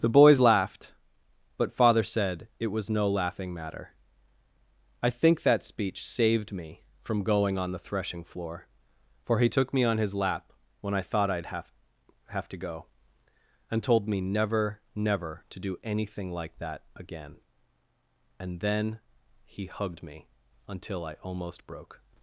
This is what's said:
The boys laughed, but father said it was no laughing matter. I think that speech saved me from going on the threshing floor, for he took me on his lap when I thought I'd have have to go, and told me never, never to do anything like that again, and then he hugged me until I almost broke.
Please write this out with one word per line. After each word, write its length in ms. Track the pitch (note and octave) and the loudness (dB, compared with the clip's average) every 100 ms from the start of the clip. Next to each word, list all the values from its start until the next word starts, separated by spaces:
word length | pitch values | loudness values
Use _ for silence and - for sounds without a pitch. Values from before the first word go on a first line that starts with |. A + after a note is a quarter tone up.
The 80 | - | 6
boys 320 | C3+ D3 C3+ | 10 10 10
laughed, 540 | B2 G#2 F#2+ - - _ _ _ _ _ _ - | 8 6 2 -8 -20 _ _ _ _ _ _ -2
but 180 | A#2+ - | -2 6
father 280 | A#2+ A2+ | 6 6
said 440 | G#2 A2+ G2 F2+ G#2+ _ | 2 -2 -2 -4 -12 _
it 100 | A2+ | -4
was 220 | G#2+ G2+ | -4 -2
no 200 | G#2+ G#2 | 0 2
laughing 420 | G2 F2 - F#2 | 0 -2 -4 -8
matter. 380 | F2 D#2+ - D#2+ _ _ _ _ _ _ _ _ _ _ _ | -6 -8 -10 -14 _ _ _ _ _ _ _ _ _ _ _
I 60 | B2 | -4
think 340 | - D#3+ E3 | 4 4 4
that 200 | C3+ A2+ | 2 2
speech 420 | - - G2 - - | -2 -4 -4 -4 -6
saved 480 | - A2+ A2+ G#2 | 2 2 2 -2
me 300 | F#2+ D#2+ - _ _ | -10 -10 -16 _ _
from 200 | - G#2+ | -4 -2
going 360 | G2 G#2 G2+ F#2+ | 2 2 2 0
on 160 | F#2 | -2
the 120 | F2+ - | -6 -4
threshing 380 | G2 F2 F2 | -6 -4 -10
floor, 440 | E2+ F2+ E2+ E2+ - _ _ _ _ _ | -10 -10 -8 -10 -16 _ _ _ _ _
for 140 | - A2+ | -2 2
he 100 | A#2+ | 2
took 260 | C3 C3 | 2 0
me 120 | C3+ | 2
on 140 | A#2+ A2 | 2 2
his 160 | G#2 | 0
lap 380 | G2 F#2+ E2+ _ _ _ _ | 0 -2 -2 _ _ _ _
when 160 | G2+ G2+ | -4 -2
I 60 | |
thought 280 | F#2 G#2+ G2 | 0 0 0
I'd 160 | F2+ E2+ | -2 -6
have 240 | F2 - _ _ _ _ _ _ | -10 -10 _ _ _ _ _ _
have 180 | G#2 - | -8 -8
to 80 | F2+ | -8
go, 300 | F2+ D#2+ - _ _ _ _ _ _ _ _ | -8 -8 -14 _ _ _ _ _ _ _ _
and 140 | A2+ | -4
told 240 | A#2 A#2 G#2 | 2 2 2
me 120 | G2+ | -2
never, 600 | F#2 G#2 G#2+ A2 G#2 G#2 _ G#2+ | 0 -2 0 0 -2 -6 _ -4
never 480 | G#2+ G2+ E2 D#2 _ | 0 0 -2 -12 _
to 100 | - | -8
do 160 | F#2+ F2+ | -8 -6
anything 480 | A2+ G#2+ G#2+ - F#2 | -4 -4 -4 -8 -8
like 260 | F2 E2 - | -6 -8 -8
that 240 | E2 D#2 _ - | -10 -10 _ -20
again, 400 | F2 E2 D2 - _ _ _ _ _ _ _ _ _ _ | -14 -12 -12 -18 _ _ _ _ _ _ _ _ _ _
and 180 | F#2 F2 | -8 -4
then 400 | G#2 G#2+ A2 A2+ _ _ _ _ | -2 0 -2 -6 _ _ _ _
he 220 | _ - F#2 | _ -10 -10
hugged 360 | - G2 E2 | -6 -6 -6
me 240 | D#2 D#2 - _ _ _ - | -14 -16 -20 _ _ _ -12
until 380 | F#2+ - F#2+ | -12 -6 -6
I 100 | D#2+ D#2 | -6 -10
almost 460 | F#2 F2+ F2 - - | -8 -6 -8 -10 -14
broke. 360 | D2+ D2+ - _ _ | -14 -14 -20 _ _